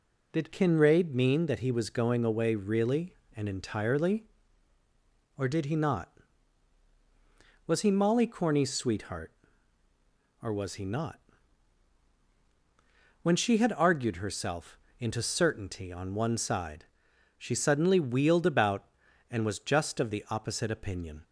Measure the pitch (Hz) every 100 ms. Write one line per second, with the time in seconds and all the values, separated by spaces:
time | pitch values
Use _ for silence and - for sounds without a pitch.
0 | _ _ _ 156 151 - 185 160 151 165
1 | 170 123 127 143 170 113 127 117 107 -
2 | 117 120 117 110 113 110 98 113 113 143
3 | 180 _ _ - 104 95 - 107 110 143
4 | 175 220 - _ _ _ _ _ _ _
5 | _ _ _ - 131 160 143 156 151 104
6 | - _ _ _ _ _ _ _ _ _
7 | _ _ _ _ _ _ - 165 214 196
8 | 202 240 233 - 170 147 131 - 127 104
9 | - 85 82 _ _ _ _ _ _ _
10 | _ _ _ _ 117 104 98 - 95 120
11 | 156 - _ _ _ _ _ _ _ _
12 | _ _ _ _ _ _ _ _ _ _
13 | _ _ 170 170 - 220 240 156 170 156
14 | 117 85 101 - 101 85 - - _ _
15 | 117 117 110 - 170 - 98 - 92 87
16 | 92 101 113 113 - 107 82 76 - _
17 | _ _ _ _ - 120 - 143 175 190
18 | 135 127 147 170 170 131 104 98 _ _
19 | _ _ _ 120 110 98 - 143 156 -
20 | 120 104 - 110 - - 110 110 - 90
21 | 82 76 -